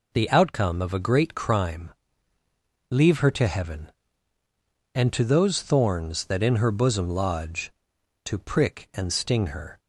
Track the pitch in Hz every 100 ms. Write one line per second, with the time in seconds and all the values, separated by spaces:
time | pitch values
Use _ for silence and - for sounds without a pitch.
0 | _ 123 110 147 185 - 95 85 90 95
1 | 95 127 160 - - 107 90 82 85 _
2 | _ _ _ _ _ _ _ _ _ 127
3 | 160 156 139 - 117 101 82 76 78 _
4 | _ _ _ _ _ _ _ _ _ 127
5 | 123 - 117 147 196 - - 143 113 87
6 | 82 82 - 95 113 117 117 101 127 101
7 | 87 87 95 82 82 85 - _ _ _
8 | _ _ - 101 - - 143 - - -
9 | 92 - - 117 92 80 - -